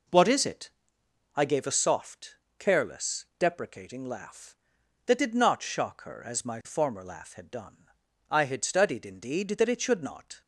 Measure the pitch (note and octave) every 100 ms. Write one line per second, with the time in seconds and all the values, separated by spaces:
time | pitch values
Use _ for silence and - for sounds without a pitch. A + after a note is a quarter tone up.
0 | _ F3 F3 C4+ - - - _ _ _
1 | _ _ _ - C#3+ C#3+ C3+ - E3+ C3
2 | - - - _ _ _ - F3 G#2 C#2
3 | - - - _ F3 E3+ A2+ - F#2 B2
4 | C3 A2 E2+ - - _ _ _ _ _
5 | - A#3+ C4+ A#3 A3+ C#3+ - - A2+ -
6 | - A2+ A2+ A#2+ B2 A2+ - - D3 G2
7 | F#2 E2 - - E2+ A#2+ F#2+ _ _ _
8 | _ _ _ D3+ C#3 C3 - F3+ G3+ A#2+
9 | G2+ F#2+ A#2 D#3+ G3+ G#3 A3+ A#3+ - G#3+
10 | B2+ D2 _ -